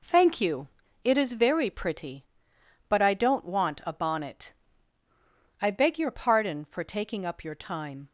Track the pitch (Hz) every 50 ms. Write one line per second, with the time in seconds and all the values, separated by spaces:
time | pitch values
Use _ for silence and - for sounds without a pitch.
0 | - - - 349 359 339 320 - 214 170 151 127 147 - _ _ _ _ _ _
1 | _ 240 262 277 277 240 240 220 233 247 302 330 285 196 _ - - 180 151 -
2 | - 139 127 139 _ _ _ _ _ _ _ _ _ _ _ _ _ _ 208 202
3 | 202 202 196 196 233 254 277 - - 175 185 196 185 156 147 - - 175 156 _
4 | 170 160 160 156 151 135 - _ - - _ _ _ _ _ _ _ _ _ _
5 | _ _ _ _ _ _ _ _ _ _ _ _ - 208 196 202 269 330 320 -
6 | 320 269 - - - 247 226 220 214 196 156 147 151 _ - 190 165 - - 214
7 | 208 - - 202 185 175 170 - - 160 151 _ - - 185 160 151 143 135 139
8 | 143 -